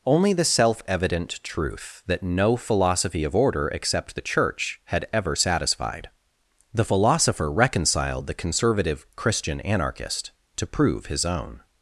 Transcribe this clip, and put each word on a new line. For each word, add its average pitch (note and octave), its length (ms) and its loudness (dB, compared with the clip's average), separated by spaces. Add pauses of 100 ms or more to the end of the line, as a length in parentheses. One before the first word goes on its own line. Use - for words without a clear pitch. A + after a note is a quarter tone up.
Only F3+ 280 4
the E3+ 120 2
self A2+ 420 4
evident F2 560 -2
truth - 640 -6
that F2+ 160 -2
no G2 340 2
philosophy F2+ 680 0
of D2+ 120 -2
order G2 320 2
except - 500 -4
the - 60 -6
Church - 640 -2
had - 260 -4
ever F#2 240 -2
satisfied C#2+ 760 -2 (640)
the G#2+ 140 2
philosopher G#2 680 2
reconciled D2 760 0
the D2+ 60 -6
conservative F2+ 720 0 (100)
Christian D#2 460 -2
anarchist D#2 720 -2 (260)
to - 80 -4
prove F2+ 400 0
his C#2+ 180 -2
own. C2+ 380 -4 (200)